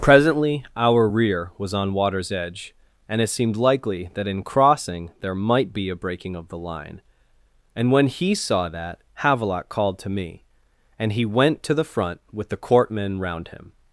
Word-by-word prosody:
Presently 145 0 +6
our 115 -1 +5
rear 100 -5 +1
was 100 0 -5
on 100 -1 -1
water's 100 -2 -1
edge, 90 0 -6 0.4
and 110 +1 -1
it 110 - +3
seemed 115 0 -1
likely 110 -8 +1
that 100 0 -4
in 95 -1 -5
crossing 115 - +3
there 95 -1 -5
might 120 +7 +1
be 100 -2 -4
a 90 - -5
breaking 90 0 -7
of 85 -1 -13
the 85 - -12
line; 85 -3 -11 0.7
and 120 +2 +1
when 140 +1 +6
he 175 +10 -1
saw 145 - 0
that, 85 +1 -10 0.2
Havelok 110 -11 +1
called 100 -3 -2
to - - -10
me, 95 -4 -6 0.6
and 110 -1 0
he 120 +2 0
went 130 +8 +2
to 155 - +1
the 160 - +2
front 90 - -4
with 105 -1 -8
the - - -4
courtmen 110 -6 +1
round 85 -3 -6
him. - - -20
100 Hz, 180 wpm, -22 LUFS, 90-125 Hz, 0.7 s, Presently